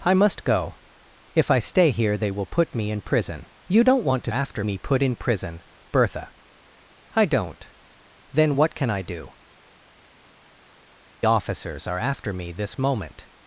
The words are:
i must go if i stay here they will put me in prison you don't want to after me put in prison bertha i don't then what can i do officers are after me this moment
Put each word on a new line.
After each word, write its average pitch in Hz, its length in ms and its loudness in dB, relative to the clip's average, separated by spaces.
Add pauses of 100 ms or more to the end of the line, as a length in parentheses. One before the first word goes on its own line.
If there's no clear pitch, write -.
i 190 120 4
must 196 280 2
go 95 340 0 (580)
if 151 160 2
i 131 80 4
stay 170 320 2
here 104 260 0
they 101 140 -2
will 98 160 -4
put - 260 0
me 104 160 -2
in 107 120 -2
prison 87 440 -2 (220)
you 214 160 4
don't 254 200 4
want 131 200 0
to - 80 -4
after 113 340 -4
me 101 140 -2
put 131 260 0
in 127 120 0
prison 90 480 -4 (300)
bertha 117 400 0 (840)
i 220 120 4
don't 101 440 -2 (640)
then 151 240 2
what 143 180 2
can 127 160 -2
i 98 120 -2
do 85 320 -10 (1900)
officers 98 600 0
are 90 120 -2
after 117 340 -4
me 87 180 -6
this 98 280 -4
moment 123 480 -4 (200)